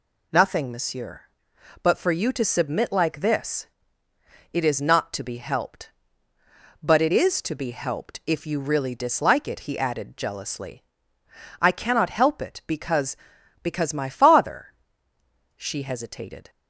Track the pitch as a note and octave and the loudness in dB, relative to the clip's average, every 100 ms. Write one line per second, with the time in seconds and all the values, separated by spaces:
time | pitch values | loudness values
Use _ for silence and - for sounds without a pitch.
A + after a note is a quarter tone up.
0 | _ _ _ D#3+ G3 F3 C3 A#2+ - B2+ | _ _ _ 4 4 2 -4 -6 -8 -8
1 | G#2 - _ _ _ _ - - F3 - | -10 -12 _ _ _ _ -20 -2 0 0
2 | F#3 E3 A3+ B3 A3 - D3 D#3+ A#3 G3 | 0 0 -2 0 0 0 0 0 0 2
3 | E3 C#3+ G3 A3+ - - - _ _ _ | 0 0 -2 -2 -4 -12 -14 _ _ _
4 | _ _ _ - _ E3+ D#3+ C#3 C#3+ E3 | _ _ _ -20 _ 0 0 0 4 2
5 | - - B2 A#2+ B2 C3 - - - _ | 2 -10 -8 -10 -4 -4 -4 -14 -20 _
6 | _ _ _ _ _ _ - _ D3+ D#3 | _ _ _ _ _ _ -20 _ 0 2
7 | D#3+ F#3+ F#4 - - C#3 B2+ B2 B2+ G2 | 4 2 2 -2 -8 -8 -8 -6 -6 -6
8 | - - - D#3 D#3 D3 C3+ D3+ C3 B2 | -8 -12 -4 -4 -2 -6 0 0 0 -4
9 | B2 - D#3 C#4 - G#2 - C#3 B2+ A#2 | -6 0 2 2 -2 -8 -8 -4 -4 -4
10 | A2 - A2 G2+ G2 - F#2 - _ _ | -10 -8 -8 -8 -10 -10 -12 -14 _ _
11 | _ _ _ - - - F3 F#3 A3+ B3 | _ _ _ -20 -20 2 2 2 -2 0
12 | F3 - C4+ D4 - - - D#3 - D#3+ | 0 2 2 6 4 4 -6 -6 0 0
13 | C3+ - - _ _ _ E3+ - D#3+ D3 | 0 -8 -18 _ _ _ -8 -4 -4 -2
14 | C3+ - C#4+ D#4 - C2+ - _ _ _ | -8 6 8 8 4 -12 -18 _ _ _
15 | _ _ _ _ _ _ - D3 C3+ B2 | _ _ _ _ _ _ -8 -8 -6 -8
16 | A#2 - G#2 D2 - _ | -8 -12 -12 -14 -18 _